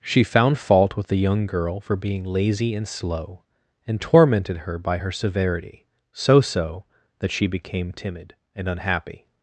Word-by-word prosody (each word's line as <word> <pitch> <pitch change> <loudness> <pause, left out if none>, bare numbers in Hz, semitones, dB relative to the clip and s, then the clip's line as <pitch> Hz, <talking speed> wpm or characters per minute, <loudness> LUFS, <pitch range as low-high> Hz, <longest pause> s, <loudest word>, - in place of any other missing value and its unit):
She 125 - +4
found 125 +6 +4
fault 100 -3 +4
with 100 -2 -4
the 95 - -1
young 100 +2 +1
girl 90 -1 -4
for 105 0 -3
being 100 -1 -5
lazy 100 +5 -1
and 105 0 -6
slow, 90 0 -7 0.4
and 110 -2 -4
tormented 110 - +5
her 85 +1 -8
by 90 +1 -2
her 95 +2 -5
severity 95 -3 -4 0.3
so 135 +1 +6
so 90 - -3 0.3
that - - -3
she 100 - 0
became 90 -1 -6
timid 90 -4 -11 0.2
and 95 -1 -6
unhappy. 90 -1 -4
95 Hz, 165 wpm, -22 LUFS, 90-105 Hz, 0.4 s, so